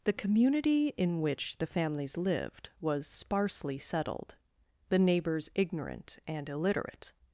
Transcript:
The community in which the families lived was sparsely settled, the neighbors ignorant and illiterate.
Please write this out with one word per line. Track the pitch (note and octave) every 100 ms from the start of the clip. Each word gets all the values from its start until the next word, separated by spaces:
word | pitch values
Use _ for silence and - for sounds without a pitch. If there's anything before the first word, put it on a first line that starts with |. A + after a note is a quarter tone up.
The | -
community | G3+ G3 G#3+ B3+ D4 D4+ D4 D4 -
in | F3 E3+
which | D#3 C#3 - -
the | D#3+
families | F3 D#3+ D3 C#3 E3+
lived | F#3 D3+ C2+ - - _
was | D#3 D3
sparsely | D3 - - G3+ G3+ - C#3+ C3+
settled, | - E3 D3+ - - - _ _ _ _ _
the | F#3
neighbors | F#3 F3 E3 D#3+ -
ignorant | - F#3 D#3+ - - - - -
and | D#3 C#3+
illiterate. | D3 F3 - - - - _ _